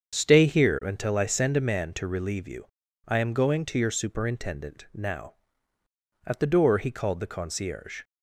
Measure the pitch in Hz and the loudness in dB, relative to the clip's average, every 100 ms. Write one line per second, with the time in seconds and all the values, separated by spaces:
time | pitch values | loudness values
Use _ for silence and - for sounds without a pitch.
0 | _ - - 151 156 160 127 71 95 101 | _ -6 6 8 8 4 4 2 -4 -4
1 | 107 104 101 - 131 139 131 98 82 - | -2 0 0 0 0 0 0 -2 -4 -6
2 | 92 92 92 101 87 62 - _ _ _ | -4 -2 -2 -4 -6 -12 -14 _ _ _
3 | - 117 117 117 131 156 160 127 113 - | -4 -2 0 2 2 2 0 0 0 0
4 | 107 - 113 120 101 73 73 - - - | -4 -2 -4 -2 -6 -6 -10 -14 -18 -8
5 | 101 80 - _ _ _ _ _ _ _ | -6 -6 -12 _ _ _ _ _ _ _
6 | _ _ - 131 147 175 151 104 135 - | _ _ -10 -4 2 4 6 4 0 -2
7 | 107 87 101 - 85 - 95 64 - - | -4 -2 -6 -8 -8 -4 -6 -6 -12 -16
8 | - _ | -16 _